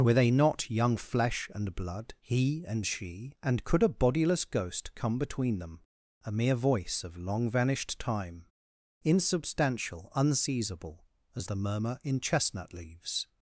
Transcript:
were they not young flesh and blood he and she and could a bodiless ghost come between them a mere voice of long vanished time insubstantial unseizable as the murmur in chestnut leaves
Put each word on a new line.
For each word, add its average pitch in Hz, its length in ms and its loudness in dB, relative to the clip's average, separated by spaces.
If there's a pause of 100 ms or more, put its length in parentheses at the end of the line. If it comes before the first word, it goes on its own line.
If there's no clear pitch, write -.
were 120 140 6
they 120 160 6
not 143 400 4
young 113 260 2
flesh - 560 0
and 101 220 -4
blood 95 440 -6
he 139 460 0
and 110 220 -2
she 95 560 -8
and 127 200 2
could 175 200 4
a 220 60 4
bodiless 156 560 2
ghost - 500 -4
come 117 240 -2
between 127 400 -2
them 82 240 -12 (400)
a 113 80 -6
mere 120 240 2
voice 120 480 0
of 85 140 -12
long 104 340 0
vanished 127 480 0
time 90 480 -6 (560)
insubstantial 151 1120 0
unseizable 120 920 -2 (300)
as 107 100 -6
the 107 100 -4
murmur 107 480 -2
in 135 160 -2
chestnut - 540 -2
leaves 82 540 -8 (180)